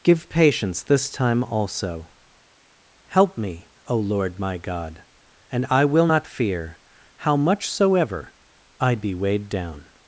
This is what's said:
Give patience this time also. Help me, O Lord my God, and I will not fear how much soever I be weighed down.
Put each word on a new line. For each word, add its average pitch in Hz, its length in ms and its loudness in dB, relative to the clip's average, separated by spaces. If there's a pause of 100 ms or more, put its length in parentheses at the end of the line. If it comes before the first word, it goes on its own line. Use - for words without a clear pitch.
Give 170 260 4
patience 135 520 2
this - 300 0
time 120 320 0
also. 101 640 -4 (960)
Help 190 320 2
me, 92 300 -6 (200)
O 123 80 0
Lord 98 440 -2
my 95 180 -4
God, 85 460 -8 (480)
and 127 180 -2
I 135 160 4
will 156 220 4
not 160 200 2
fear 87 540 -4 (380)
how 147 180 0
much 160 340 0
soever 165 640 0 (460)
I 127 160 2
be 104 180 -4
weighed 101 360 -2
down. 85 400 -6 (200)